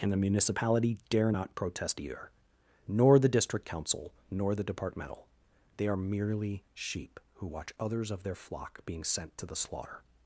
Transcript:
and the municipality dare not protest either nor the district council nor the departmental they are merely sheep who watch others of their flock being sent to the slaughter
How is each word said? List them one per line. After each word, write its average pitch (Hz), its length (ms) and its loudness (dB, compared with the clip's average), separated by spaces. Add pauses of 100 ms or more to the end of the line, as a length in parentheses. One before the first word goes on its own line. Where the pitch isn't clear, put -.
and 101 100 2
the 98 60 2
municipality 113 800 2 (120)
dare 110 220 4
not 95 260 -2
protest - 460 -4
either 67 300 -10 (580)
nor 127 300 8
the 131 100 6
district 117 380 2
council 76 460 -6 (180)
nor 98 240 0
the 101 80 -4
departmental 90 640 -6 (500)
they 104 100 0
are 101 80 2
merely 101 680 -2 (100)
sheep - 460 -10 (160)
who - 120 -8
watch 78 340 -8
others 110 320 -2
of 92 120 -6
their 95 140 -6
flock - 480 -12
being 82 180 -8
sent - 340 -4
to - 80 -8
the 82 120 -10
slaughter - 460 -8 (240)